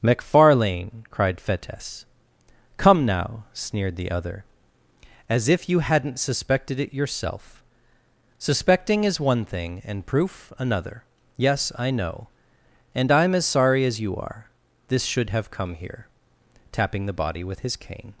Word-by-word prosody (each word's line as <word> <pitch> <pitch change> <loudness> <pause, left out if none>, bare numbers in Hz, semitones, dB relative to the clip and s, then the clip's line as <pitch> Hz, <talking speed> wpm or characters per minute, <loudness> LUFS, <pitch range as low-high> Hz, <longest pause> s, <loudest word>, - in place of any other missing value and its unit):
'Macfarlane!' 115 - +5
cried 95 -3 0
Fettes. - - -7 0.7
'Come 195 -8 +7
now!' 105 +2 -3
sneered 95 -4 -5
the 90 -1 -5
other. 90 +3 -6 0.8
'As 115 +1 +1
if 175 +3 +3
you 180 0 +4
hadn't 145 -4 0
suspected 135 +1 -1
it 145 - -4
yourself!' 140 0 -5 0.8
'Suspecting 185 - +3
is 195 -5 +1
one 125 -6 +1
thing,' 90 0 -8
'And 100 -3 -8
proof 165 +8 -2
another. 115 - -4 0.3
Yes, 140 +2 +2
I 125 +2 -1
know; 100 -10 -5 0.7
and 130 +2 +1
I'm 170 +6 +6
as 180 -3 +2
sorry 130 -1 +4
as 120 -4 -1
you 100 -4 -4
are - - -11 0.4
this 130 -1 0
should 120 -5 -1
have 105 -1 -4
come 90 -2 -7
here,' 90 +2 -14 0.6
tapping 100 -1 -2
the 100 - -5
body 80 0 -4
with 95 +1 -8
his 125 -2 -4
cane. 110 +4 -16
120 Hz, 140 wpm, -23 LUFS, 95-140 Hz, 0.8 s, Come